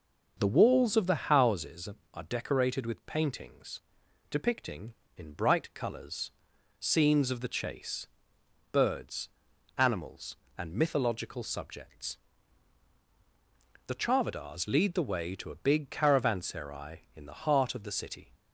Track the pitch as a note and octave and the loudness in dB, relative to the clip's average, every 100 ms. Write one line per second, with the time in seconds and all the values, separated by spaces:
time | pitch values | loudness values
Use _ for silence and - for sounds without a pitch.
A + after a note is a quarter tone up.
0 | _ _ _ _ G2+ B2 A#3 B3+ A#3+ A3 | _ _ _ _ 2 6 8 8 4 2
1 | F3+ D#3+ - D3 B2 F#2+ D2 F2 G2+ G2 | 2 -2 4 6 6 4 -4 -10 -12 -12
2 | _ - D#2+ A#2+ - C3+ B2+ C3 A#2 A2+ | _ -14 -6 -6 0 2 2 0 -4 -6
3 | - D#3 D#3 - A#1+ - - - _ _ | -6 -2 -2 -4 -14 -16 -16 -16 _ _
4 | _ _ _ - A#3+ A#3 - D2+ A2+ - | _ _ _ -2 0 -2 -8 -8 -10 -14
5 | _ - D#2+ D#2+ A2+ E3 - - A#2 C2+ | _ -14 -12 0 2 2 -2 -8 -6 -6
6 | C#2 - - _ _ _ _ _ - E3 | -10 -10 -10 _ _ _ _ _ -2 4
7 | D3+ D3+ B2+ B2 B2 - F#2+ A#1 - - | 4 4 2 -2 -4 -4 -6 -8 -10 -10
8 | - _ _ _ _ _ _ C#3 A#2 D2+ | -12 _ _ _ _ _ _ 2 2 0
9 | C2 - - _ _ _ _ - C3 G2+ | -8 -12 -12 _ _ _ _ 2 2 2
10 | C#2+ C#2 - - _ - E2+ F#2 E3 D3+ | -4 -10 -16 -16 _ -8 -6 0 0 2
11 | A#2+ A2+ A2 B2+ - - - D2+ - - | 0 -2 -6 -8 -6 -6 -8 -12 -14 -12
12 | - - _ _ _ _ _ _ _ _ | -12 -12 _ _ _ _ _ _ _ _
13 | _ _ _ _ _ _ _ - - B2+ | _ _ _ _ _ _ _ -20 -8 -4
14 | - C4 C#3+ D#2+ D2 E2 - C3 G3 F3 | 0 2 0 -4 -10 -6 0 2 2 0
15 | B2 F2+ E2+ F#2 - D2 C#3 D3+ C#3+ - | -2 -2 -2 -6 -8 -2 0 0 -2 2
16 | D3+ C3+ A#2 G2 - E2+ D2 C#2+ D2 E2 | 4 6 4 0 -4 -8 -8 -8 -10 -12
17 | _ - D2 - D3+ C#3+ B2+ A2+ G2+ - | _ -16 -14 -6 2 2 2 -4 -6 -6
18 | D2 - - _ _ | -8 -12 -16 _ _